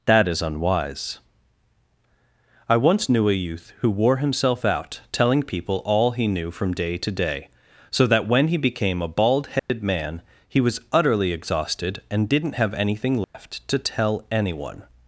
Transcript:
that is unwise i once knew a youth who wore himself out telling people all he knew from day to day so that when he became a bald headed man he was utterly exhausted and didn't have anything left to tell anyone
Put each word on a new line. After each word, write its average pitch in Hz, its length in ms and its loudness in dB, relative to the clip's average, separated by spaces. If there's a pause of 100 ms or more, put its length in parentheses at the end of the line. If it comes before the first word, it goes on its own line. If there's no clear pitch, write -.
that 110 220 6
is 85 140 -2
unwise 78 760 -2 (1500)
i 117 100 4
once 160 320 4
knew 113 200 4
a 101 40 4
youth 85 460 -4
who 117 120 2
wore 110 260 2
himself 131 480 -2
out 82 360 -2 (100)
telling 127 320 2
people 95 420 -4
all 110 260 2
he 117 160 -2
knew 87 220 -2
from 92 240 -4
day 87 240 -4
to 107 140 -6
day 82 380 -4 (420)
so 127 160 4
that 107 200 4
when 127 200 4
he 165 120 0
became 104 460 0
a 85 60 -2
bald 123 400 2
headed - 340 -4
man 85 380 -2 (260)
he 135 140 0
was 120 200 0 (120)
utterly 113 400 2
exhausted 85 760 -4
and 107 200 0
didn't 151 240 0
have 107 220 -2
anything 110 440 0
left - 500 -10
to 139 100 0
tell 107 520 -2
anyone 85 540 -2 (220)